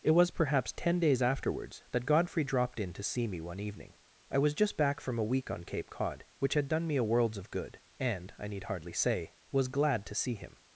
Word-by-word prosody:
It 155 - +6
was 175 +2 +7
perhaps 145 -5 +2
ten 175 +1 +1
days 145 -7 +4
afterwards 125 +2 -1
that 125 0 0
Godfrey 160 +1 +4
dropped 125 -3 0
in 95 -4 -2
to 100 - -9
see 120 +3 0
me 90 -5 -5
one 85 +4 -7
evening. 105 0 -7 0.4
I - - +1
was 145 +1 +4
just 210 +6 +2
back 145 -1 +3
from 125 -5 -3
a - - +2
week 130 +4 0
on 85 - -5
Cape - - -5
Cod, - - -4
which 135 +1 +1
had 145 -2 +3
done 160 +3 0
me 155 - 0
a 130 - +3
worlds 115 -1 +3
of 100 0 -10
good; - - -5 0.2
and, 105 -8 -2
I 105 - -5
need 100 -2 -6
hardly 90 -4 -5
say, - - +1 0.2
was 135 -1 +3
glad 135 -5 +2
to 105 - -8
see 120 +2 +1
him. 100 - -13
125 Hz, 240 wpm, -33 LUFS, 105-145 Hz, 0.4 s, was